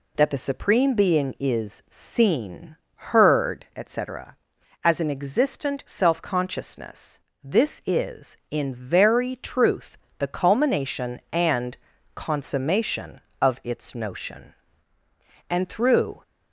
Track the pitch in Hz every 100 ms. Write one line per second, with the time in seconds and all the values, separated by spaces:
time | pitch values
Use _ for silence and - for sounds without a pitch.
0 | _ - 151 135 - - - 226 277 214
1 | 190 160 139 - 139 117 107 - _ -
2 | - - 220 147 104 175 175 160 _ _
3 | - 226 190 131 80 90 - - 120 -
4 | 104 78 62 _ _ _ _ _ 170 165
5 | 156 135 139 214 269 - 285 277 - -
6 | 175 156 - 185 185 - - - 60 -
7 | - - _ _ 135 185 294 - - 170
8 | 92 62 - - _ 151 139 123 127 175
9 | 208 233 247 262 - - 220 107 - -
10 | _ _ 143 - 180 226 294 175 135 -
11 | 123 123 _ 170 170 127 123 - _ _
12 | _ - - 147 - 135 135 202 220 -
13 | 82 - _ _ 135 123 120 120 - 120
14 | 110 90 - - 71 _ _ _ _ _
15 | _ _ _ _ _ 180 185 - 247 220
16 | 101 - _ _ _